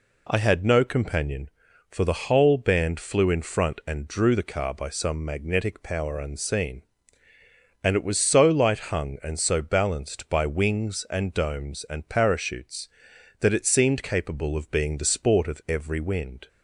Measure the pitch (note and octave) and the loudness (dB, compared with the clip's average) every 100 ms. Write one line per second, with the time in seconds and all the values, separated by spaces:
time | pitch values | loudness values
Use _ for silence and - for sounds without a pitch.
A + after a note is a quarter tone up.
0 | _ _ - A2 G#2+ F2 G#2 A#2+ C3 B2+ | _ _ -12 -4 0 2 4 4 4 0
1 | G#2+ E2+ D2 C2+ C2+ _ _ _ _ - | 0 -2 -2 -6 -10 _ _ _ _ -2
2 | F2 E2 - C3 C#3+ C#3 - F2+ E2 E2+ | 0 0 2 4 6 4 2 2 2 -2
3 | - G2+ F#2 E2+ - - E2+ D2 - D2+ | -2 2 2 2 0 0 0 -2 -6 -6
4 | C#2+ - A2+ A#2 - - C2+ C2+ C#2+ - | -6 0 2 2 -2 -6 -6 -6 -8 -4
5 | E2+ D#2 D2+ D2 D#2 F#2 - - - E2 | -4 -2 -4 -6 -2 -2 -2 -8 -8 -4
6 | D2+ D2 C#2+ D2 - G#2+ D#2 C2 _ _ | -4 -6 -8 -8 -4 -2 -2 -6 _ _
7 | _ _ _ _ _ _ _ _ F#2+ G2 | _ _ _ _ _ _ _ _ 2 2
8 | F#2+ G#2 - C#3 D#3 D#3 A2+ G#2+ - F2 | 0 0 4 6 8 6 4 2 -2 -4
9 | C#2+ C#2 D#2 D#2 - E2+ D2+ F#2+ G2+ D#2 | -4 -6 -8 -4 0 0 2 0 2 -2
10 | C#2 - - D#2+ D2+ D#2 G2+ G#2 G#2+ F#2+ | -8 -14 -2 0 0 2 0 0 -2 -6
11 | - F#2+ F#2+ - D2+ C#2+ C#2+ C#2 - D2+ | -4 -2 -2 0 -2 -2 -8 -10 -8 -10
12 | - A#2 A2+ E2+ - B1+ - - - _ | -4 0 2 2 -4 -10 -12 -14 -14 _
13 | - - - _ G#2+ G#2 - - C3 C3+ | -20 -20 -20 _ 2 2 0 2 2 0
14 | - G2 - D#2 D#2 D2+ D2 D#2+ D2+ D2 | -2 -4 -4 -4 -2 -4 -2 -2 -2 -2
15 | D2 - A#2+ G#2 D#2 D2+ - D#2+ D2+ D#2 | -2 0 2 2 2 -8 -4 -4 -2 -4
16 | E2 F#2 C2+ B1+ - _ | -2 -4 -6 -12 -20 _